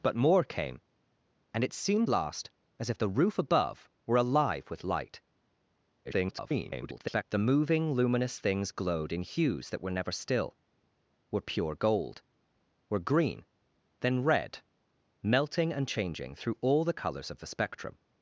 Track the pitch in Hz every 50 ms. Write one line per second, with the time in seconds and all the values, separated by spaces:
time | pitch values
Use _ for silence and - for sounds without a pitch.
0 | - 123 - 117 123 151 185 190 147 _ - - 78 65 64 58 _ _ _ _
1 | _ _ _ _ _ _ _ _ _ _ - 117 123 - - - - - 208 220
2 | 233 170 117 92 80 73 - - - - _ _ _ _ _ _ 117 104 113 -
3 | 113 101 95 117 165 208 - - 156 - 175 143 87 60 - - - _ _ _
4 | _ - 120 123 123 123 131 151 147 117 80 69 - - 85 - - 92 90 78
5 | 67 - - - _ _ _ _ _ _ _ _ _ _ _ _ _ _ _ _
6 | _ - - 98 92 92 - - - - 151 107 - - - 62 64 - 62 -
7 | - - - 110 - _ - 101 104 120 135 147 151 143 165 160 160 156 139 123
8 | 123 123 123 123 127 123 - - - 104 95 98 101 - - - 98 90 85 78
9 | 78 - 85 87 90 - - 165 165 135 90 67 64 - - - 85 95 90 92
10 | 92 92 90 - - - 131 117 85 - _ _ _ _ _ _ _ _ _ _
11 | _ _ _ _ _ _ - 101 - - - 107 87 78 76 - - 110 110 98
12 | 78 58 55 - _ _ _ _ _ _ _ _ _ _ _ _ _ _ 107 101
13 | 87 - 139 165 165 110 65 - - _ _ _ _ _ _ _ _ _ _ _
14 | - 127 127 127 127 156 151 101 62 - - - _ _ _ _ _ _ _ _
15 | _ _ _ _ - 104 123 135 147 147 - - 165 160 - 139 135 - - 117
16 | 98 90 78 - 67 62 73 - - 120 107 _ - 131 139 151 165 165 165 -
17 | - 90 69 69 69 - 73 - - - - - 110 - - - - - - _
18 | _ _ _ _